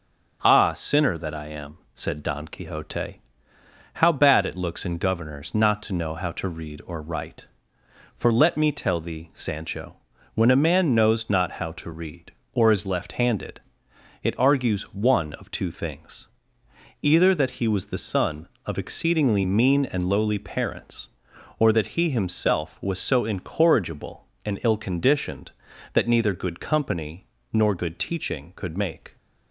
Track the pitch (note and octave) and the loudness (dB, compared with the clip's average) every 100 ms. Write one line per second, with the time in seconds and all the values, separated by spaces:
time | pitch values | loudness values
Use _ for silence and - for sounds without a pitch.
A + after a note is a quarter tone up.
0 | _ _ _ _ A2 C3+ F2+ E2 - D3 | _ _ _ _ 6 6 6 0 0 2
1 | C#3 E2+ D#2+ D#2 D2+ D2+ D2 D#2 _ - | 2 0 -4 -6 -8 -8 -10 -14 _ -6
2 | - D2+ D#2+ C#2+ D#2 - E2 D#2 D#2 F2 | -4 -2 -4 -4 -8 -10 -8 -8 -6 -6
3 | F2 F#2+ _ _ _ _ _ - - - | -6 -10 _ _ _ _ _ -20 -20 0
4 | E3+ C#3+ C#3+ A#2 F2+ F2+ F2+ - F#2 E2+ | 0 4 4 4 2 -2 -4 -2 -2 0
5 | F#2 F2 D#2 D2 C#2+ G#2+ G#2+ G#2 - F2+ | 0 -2 -6 -8 -4 2 2 0 -4 -2
6 | D#2+ D#2+ F#2 - F#2+ E2 D#2 D2+ - E2 | -2 -4 -6 -4 -6 -4 -8 -10 -8 -8
7 | D#2 D#2+ D#2+ - - _ _ _ _ _ | -6 -6 -6 -14 -20 _ _ _ _ _
8 | - _ A#2+ A#2 D#3+ - D3+ D3 G#2+ F2 | -20 _ 2 4 4 4 0 0 -2 -2
9 | E2 D#2+ D#2+ - - D#2 D#2+ D#2+ D#2+ - | -2 -8 -10 -8 -6 -4 -6 -8 -10 -16
10 | _ _ _ - A#2 B2+ D#3+ F#3 E3+ A#2 | _ _ _ 2 4 4 4 2 2 4
11 | A2 A2+ - G2 F2 - E2+ D#2+ - D#2+ | 4 2 0 0 0 -4 -6 -6 -10 -8
12 | E2 D2+ - _ _ - A2 G2+ F#2+ F2+ | -8 -10 -20 _ _ 2 4 4 0 -4
13 | - - B2 G#2 - - _ _ _ _ | -4 -2 0 0 -6 -14 _ _ _ _
14 | - _ A#2+ - C3 C#3 B2 G2+ - G2 | -20 _ -4 2 2 4 2 0 -2 0
15 | A2+ A2+ D#2 - - - F2+ - E2 C#2+ | 2 2 0 -8 -10 -4 -4 -2 -6 -6
16 | - - - _ _ _ _ _ - _ | -16 -18 -18 _ _ _ _ _ -20 _
17 | C#3+ D#3+ F#3 E3+ C3 - A#2 G#2 - A2 | 2 4 4 2 -2 0 0 0 -2 -4
18 | - C#3 G#2 D2+ D#2+ _ - F#2+ - - | -2 0 0 -4 -12 _ -6 -6 -4 -4
19 | E3 E3 C#3 G2+ F#2+ G#2 B2+ C#3 C3+ F#2 | 0 2 2 2 2 2 4 2 0 -2
20 | F2+ G2+ A2 G#2 - - A2 - - - | 0 0 0 -2 -4 -4 -4 -6 -14 -16
21 | - _ _ - - - A2+ A2 G2+ - | -18 _ _ -20 -20 2 4 4 0 -2
22 | E3+ B2+ F#2 - - G2 D#2 - G2 F#2+ | 0 0 0 0 0 0 -2 -6 -4 -2
23 | - B2+ A2+ G2 - - E3 C3 E2+ D2 | 0 0 0 -4 -6 2 4 4 0 -8
24 | C#2+ - _ _ - G2+ A#2 G#2+ - F2 | -10 -12 _ _ -6 -2 0 0 -2 2
25 | B2+ D3 - C#2 C#2+ _ _ - - - | 2 2 -2 -10 -14 _ _ -20 -2 -2
26 | G#2 A#2 G#2+ F#2 F2+ E2 - D#3 C#3 F2 | 2 2 2 0 -4 -4 -2 -2 0 -4
27 | D2+ E2 _ _ _ A2 G#2+ F#2+ F2 D#2+ | -4 -10 _ _ _ 2 2 2 -4 -4
28 | - E3+ - D2 C#2+ - F2+ E2+ F#2+ - | -6 -4 -4 -6 -8 -8 -6 -2 -4 -6
29 | - _ _ _ _ | -20 _ _ _ _